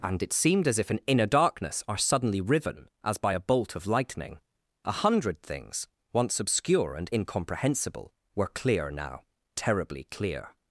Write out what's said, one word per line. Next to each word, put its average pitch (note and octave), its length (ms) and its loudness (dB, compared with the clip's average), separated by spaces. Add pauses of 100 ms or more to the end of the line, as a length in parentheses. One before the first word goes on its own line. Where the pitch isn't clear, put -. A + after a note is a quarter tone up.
And F#2 200 0
it F#2 100 -2
seemed F3+ 340 4
as A2+ 120 2
if G#2 100 -2
an A2 180 0
inner B2+ 180 4
darkness C#3 640 0
are G#2 100 -4
suddenly A#2+ 440 2
riven G2 460 -2 (160)
as G#2+ 140 -2
by G2+ 160 2
a F#2+ 80 0
bolt B2 360 2
of F2+ 120 -6
lightning A2 520 -2 (460)
a G#2 60 -2
hundred F3 520 2
things, B1 440 -8 (260)
once A#2+ 260 2
obscure A2 560 2
and E2+ 160 -4
incomprehensible, F#2+ 1000 -2 (220)
were G2 120 2
clear E2+ 440 0
now, C#2+ 300 -8 (340)
terribly E2+ 560 -2
clear. E2 460 -6 (140)